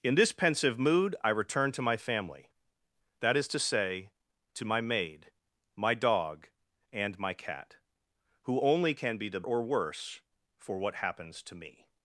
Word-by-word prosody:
In 130 +1 +3
this 225 - +7
pensive 150 -8 +3
mood 175 +9 +4
I 110 - +4
return 110 +6 +1
to 135 - -6
my 115 -1 +3
family; 105 - -5 0.7
that - - +4
is 145 -1 +1
to 150 - -1
say, 95 -5 0 0.5
to - - -7
my 110 +1 +1
maid, 85 -10 -2 0.5
my - - +2
dog, 75 +1 0 0.4
and 100 -1 -3
my 95 -2 -3
cat, - - -10 0.7
who 130 0 0
only 155 +2 +4
can 120 -5 -3
be 105 - -5
the 95 - -6
or 120 -1 -1
worse 115 - -3 0.4
for - - -7
what 100 +2 -3
happens 80 -2 -6
to - - -14
me. - - -17
115 Hz, 165 wpm, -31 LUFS, 95-140 Hz, 0.7 s, this